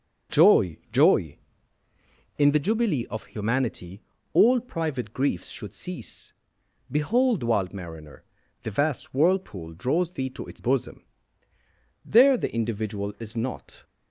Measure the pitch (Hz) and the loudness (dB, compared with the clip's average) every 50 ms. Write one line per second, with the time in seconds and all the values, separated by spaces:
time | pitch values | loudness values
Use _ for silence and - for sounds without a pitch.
0 | _ _ _ _ _ _ - 143 165 208 202 139 95 90 80 - _ _ - 123 | _ _ _ _ _ _ 2 4 6 6 6 4 2 0 -6 -10 _ _ 2 4
1 | 151 185 180 113 85 73 - _ _ _ _ _ _ _ _ _ _ _ _ _ | 4 4 4 2 -2 -6 -12 _ _ _ _ _ _ _ _ _ _ _ _ _
2 | _ _ _ _ _ _ _ - 147 143 143 147 143 185 226 220 233 220 165 123 | _ _ _ _ _ _ _ 2 2 4 4 2 2 2 0 2 2 0 0 -2
3 | - - 101 113 - - - 110 101 110 120 135 135 117 - - 95 85 92 98 | -2 -4 -6 -8 -8 -8 -8 -4 -2 0 0 0 0 -2 -4 -8 -12 -12 -12 -14
4 | _ _ _ _ _ _ _ 165 208 240 262 247 247 - - 165 165 156 139 127 | _ _ _ _ _ _ _ 4 4 6 4 0 -2 -6 -6 -4 -4 -2 -2 -4
5 | 110 - _ - 139 143 98 87 - - - - 113 98 - - - 180 185 143 | -6 -6 _ -2 -2 0 -2 -4 -8 -12 -10 -10 -10 -10 -10 -8 -8 -6 -6 -6
6 | 107 - - - - - _ _ _ _ _ _ _ _ _ _ _ _ 120 151 | -8 -10 -10 -12 -14 -16 _ _ _ _ _ _ _ _ _ _ _ _ -4 -4
7 | 147 - 220 247 262 262 233 151 123 117 113 101 92 87 - 98 90 85 82 78 | -2 0 2 2 2 2 0 0 0 0 2 0 0 -2 -6 -8 -8 -8 -8 -10
8 | 78 73 71 - _ _ _ _ _ _ _ _ _ 110 98 - 147 156 139 - | -10 -12 -14 -16 _ _ _ _ _ _ _ _ _ -4 0 0 0 0 0 -4
9 | - - - 131 151 180 190 190 185 - - 92 82 82 80 85 - 123 143 175 | -10 -6 0 2 2 2 2 0 -4 -8 -10 -8 -8 -8 -12 -6 -2 0 0 0
10 | 180 - _ - 131 131 - - - - 98 - - 120 139 127 - 92 - - | 0 -2 _ -6 -6 -6 -6 -8 -10 -10 -10 -4 0 0 0 0 -2 -8 -14 -16
11 | _ _ _ _ _ _ _ _ _ _ _ _ _ _ _ _ _ _ _ _ | _ _ _ _ _ _ _ _ _ _ _ _ _ _ _ _ _ _ _ _
12 | _ 131 131 226 269 277 269 208 151 123 - 117 113 110 107 101 107 101 107 101 | _ 2 6 6 6 6 4 2 0 -2 0 0 0 0 0 -2 -2 -2 -2 -2
13 | 101 101 104 _ 117 110 - 117 113 131 85 - _ - - - - _ _ _ | -4 -4 -4 _ -10 -6 -2 -2 -2 -2 -4 -6 _ -18 -20 -20 -20 _ _ _
14 | _ _ | _ _